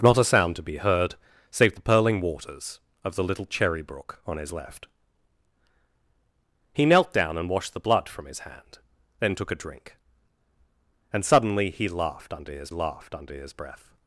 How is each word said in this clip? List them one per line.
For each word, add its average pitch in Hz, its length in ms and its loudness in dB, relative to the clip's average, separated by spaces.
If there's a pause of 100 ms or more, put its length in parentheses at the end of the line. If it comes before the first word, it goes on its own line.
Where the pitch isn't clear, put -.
Not 120 160 8
a 127 60 6
sound 87 320 4
to 85 80 -12
be 78 140 -8
heard 90 380 0 (360)
save 113 240 4
the - 60 -18
purling 110 400 4
waters 76 580 -8 (240)
of 95 120 -4
the 95 80 0
little 95 220 -2
Cherry 82 380 -2
Brook - 420 -16
on 78 120 -6
his 76 140 -8
left. - 360 -12 (1900)
He 147 120 2
knelt 175 280 6
down 82 240 0
and 87 120 -4
washed 92 240 -4
the 95 60 -10
blood 110 300 2
from - 160 -14
his 69 140 -14
hand, - 400 -18 (400)
then 101 160 0
took - 160 -6
a - 40 -4
drink. - 420 -16 (1160)
And 101 100 -2
suddenly 104 460 4
he 104 180 -4
laughed 85 460 -6
under 73 200 -12
his 71 180 -12
laughed 80 480 -6
under 71 200 -14
his 69 180 -14
breath. - 400 -16 (140)